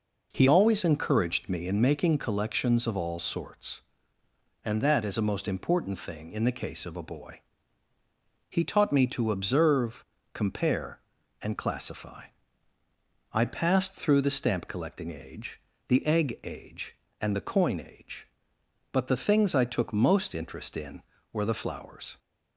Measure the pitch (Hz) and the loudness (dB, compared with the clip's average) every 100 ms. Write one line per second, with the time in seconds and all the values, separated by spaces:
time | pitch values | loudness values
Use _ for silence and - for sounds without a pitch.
0 | _ _ _ - 131 160 220 220 170 147 | _ _ _ 2 6 6 6 4 2 2
1 | - 123 85 - - 87 87 101 123 147 | 2 2 2 -2 -2 -4 0 2 2 4
2 | 170 151 - 101 107 - 127 120 117 98 | 2 2 0 -2 -2 -2 2 2 2 -2
3 | 85 85 - 87 73 - - - _ _ | -2 -4 -4 -4 -8 -12 -12 -12 _ _
4 | _ _ _ _ _ _ 113 107 139 139 | _ _ _ _ _ _ -2 0 2 2
5 | 104 107 107 101 - 95 - 175 98 95 | 0 0 0 -2 -2 -4 0 -2 0 -6
6 | - 80 82 104 117 123 80 73 87 82 | -8 -10 -10 -2 -2 0 -6 -6 -6 -8
7 | 80 80 - - _ _ _ _ _ _ | -8 -10 -12 -18 _ _ _ _ _ _
8 | _ _ _ _ _ - 160 208 202 143 | _ _ _ _ _ -2 2 2 4 4
9 | 127 - 113 98 95 135 165 143 117 - | 2 2 0 0 0 2 4 2 0 -6
10 | _ _ _ - 104 - 165 95 65 - | _ _ _ -2 -2 0 0 0 -4 -12
11 | _ _ _ _ 113 104 110 71 - - | _ _ _ _ -6 -2 -4 -4 -6 -8
12 | 73 67 - _ _ _ _ _ _ _ | -14 -16 -20 _ _ _ _ _ _ _
13 | _ _ _ 110 117 - 170 190 190 - | _ _ _ 0 0 2 2 2 0 -4
14 | - 143 139 - 117 92 - 92 80 - | 2 4 4 0 0 0 -4 -8 -8 -8
15 | 82 73 67 80 117 - _ _ _ 127 | -8 -8 -12 -12 -12 -16 _ _ _ 2
16 | 151 165 143 - 87 76 - - - _ | 4 2 0 -4 -8 -10 -12 -14 -14 _
17 | _ _ 107 101 - 196 165 90 - - | _ _ -2 0 0 2 2 0 -8 -18
18 | - - - _ _ _ _ _ _ 135 | -16 -16 -16 _ _ _ _ _ _ -2
19 | 123 127 - 214 208 143 123 - 110 104 | 0 -2 2 4 4 4 2 0 0 2
20 | 131 196 - 82 82 - - 80 73 78 | 4 4 0 -6 -6 -8 -8 -6 -8 -12
21 | _ _ _ 107 104 113 - 69 - - | _ _ _ -2 -2 -2 -4 -6 -12 -14
22 | - - _ _ _ | -14 -14 _ _ _